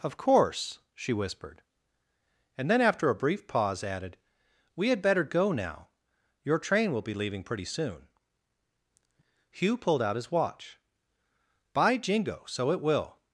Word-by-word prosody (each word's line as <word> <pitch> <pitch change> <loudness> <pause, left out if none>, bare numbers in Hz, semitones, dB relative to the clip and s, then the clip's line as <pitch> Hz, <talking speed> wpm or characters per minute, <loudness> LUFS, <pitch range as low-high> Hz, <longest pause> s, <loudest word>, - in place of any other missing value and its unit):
"Of - - -5
course," 265 -1 +3 0.2
she - - -3
whispered, - - -6 1.0
and - - -1
then 245 +3 +6
after 215 -6 +4
a - - -6
brief 155 +10 -1
pause 100 -1 -1
added: 95 -3 -7 0.6
"We 195 +8 +1
had 255 - +3
better 195 -3 +4
go 180 +5 +1
now. 90 - -6 0.5
Your 155 +3 +2
train 200 +5 +2
will 110 -9 -2
be 110 - -6
leaving 100 -2 -5
pretty 95 -1 -6
soon." - - -5 1.4
Hugh 200 +7 +1
pulled 170 - +1
out 100 +1 0
his 120 0 -7
watch. 170 -2 -2 1.0
"By 255 - +5
jingo, 210 -2 -2
so 125 - -1
it 180 - -1
will." 150 0 -1
165 Hz, 150 wpm, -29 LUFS, -, 1.4 s, then